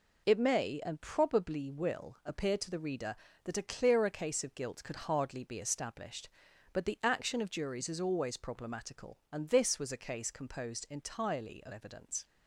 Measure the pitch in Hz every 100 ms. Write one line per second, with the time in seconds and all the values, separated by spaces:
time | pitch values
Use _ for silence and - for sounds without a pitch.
0 | _ _ - 214 254 240 98 143 - 156
1 | - - 311 226 175 156 139 139 170 -
2 | - 117 - - 196 196 185 175 156 131
3 | 107 - - _ - 202 - - 247 233
4 | 208 - 156 - 139 - 123 - - 147
5 | - 151 135 127 127 113 - - 127 -
6 | 92 - - - - - - 185 185 -
7 | 233 254 - 247 214 - 143 127 147 160
8 | 185 180 131 - - 117 117 117 - -
9 | 110 107 _ 151 151 165 - - 135 131
10 | - 120 117 - 127 - 120 120 - 143
11 | - - 220 143 110 - - 107 107 101
12 | - - - _